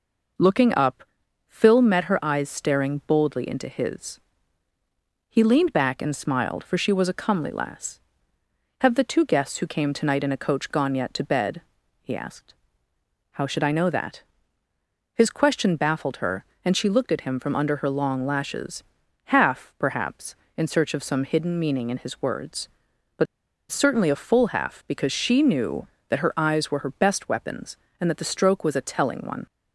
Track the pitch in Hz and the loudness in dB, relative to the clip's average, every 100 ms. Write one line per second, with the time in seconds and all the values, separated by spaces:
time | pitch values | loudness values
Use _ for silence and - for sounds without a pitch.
0 | _ _ _ - 180 196 247 - 139 _ | _ _ _ 2 4 6 4 4 0 _
1 | - _ _ _ _ - 220 240 240 180 | -20 _ _ _ _ 4 6 8 6 4
2 | 175 196 151 143 143 - - 139 135 143 | 2 -2 0 -2 -4 -4 0 0 0 -4
3 | - 156 151 131 - 120 131 - 123 - | 0 2 2 -2 -6 -8 -8 -4 -6 -6
4 | - - _ _ _ _ _ _ _ _ | -16 -18 _ _ _ _ _ _ _ _
5 | _ _ _ - 220 269 349 156 135 131 | _ _ _ 2 4 4 4 2 0 -2
6 | 151 143 - 131 113 - - 180 - 190 | -6 -4 -2 0 -2 -4 -4 -2 0 0
7 | 180 - - 190 143 - - - - - | 0 -2 -2 -2 -2 -6 -8 -8 -14 -14
8 | _ _ _ _ _ _ _ _ 262 240 | _ _ _ _ _ _ _ _ 2 2
9 | 262 - 311 147 135 - 170 - 143 143 | 0 0 2 0 0 -6 -6 -2 -2 -2
10 | 151 139 139 135 - 135 - 156 139 131 | 0 0 -2 -4 -2 -2 -2 -2 0 -2
11 | 127 - 147 135 101 - _ _ _ _ | -4 -6 -2 0 0 -6 _ _ _ _
12 | - 107 64 - _ _ _ _ _ _ | -10 -8 -8 -14 _ _ _ _ _ _
13 | _ _ _ - 139 - 147 151 180 139 | _ _ _ -6 -4 0 0 0 0 -2
14 | - - _ _ _ _ _ _ _ _ | -6 -12 _ _ _ _ _ _ _ _
15 | _ - 226 - 294 - 202 165 151 156 | _ 0 0 4 0 2 -2 0 -2 -2
16 | 143 - 90 113 _ _ 180 185 208 214 | -6 -4 -4 -4 _ _ -2 0 2 0
17 | 254 156 135 131 147 139 147 147 139 139 | 0 -4 -2 -6 -4 -2 -2 -2 -2 -2
18 | 139 131 131 143 139 - - - _ _ | -2 -2 -2 -4 -4 -8 -10 -14 _ _
19 | _ _ - 277 165 131 - _ 139 127 | _ _ 2 4 4 2 -12 _ -2 -2
20 | 85 - - - _ - 160 170 151 143 | -6 -8 -20 -20 _ -6 0 0 0 -4
21 | - 135 135 160 170 170 160 135 117 127 | -4 -4 0 0 0 -2 -2 -2 -4 -6
22 | 127 - 135 82 - - - _ _ _ | -8 -6 -4 -4 -8 -12 -14 _ _ _
23 | _ _ - _ _ _ _ - 277 247 | _ _ -2 _ _ _ _ 0 2 2
24 | 165 143 - 240 233 87 65 - _ 147 | 2 0 2 2 2 -2 -6 -10 _ -4
25 | 139 - - 254 302 147 98 69 - _ | -4 -4 0 4 4 2 -2 -4 -10 _
26 | _ 139 165 - 156 156 147 143 139 - | _ -2 0 0 0 0 -2 -4 -6 0
27 | 190 - - 113 - - - - _ _ | 0 0 -4 -4 -4 -10 -12 -20 _ _
28 | 175 156 - - 190 190 160 143 - - | -4 -2 -6 2 2 4 0 -2 -4 0
29 | 139 - - - - _ _ | 0 -2 -8 -10 -12 _ _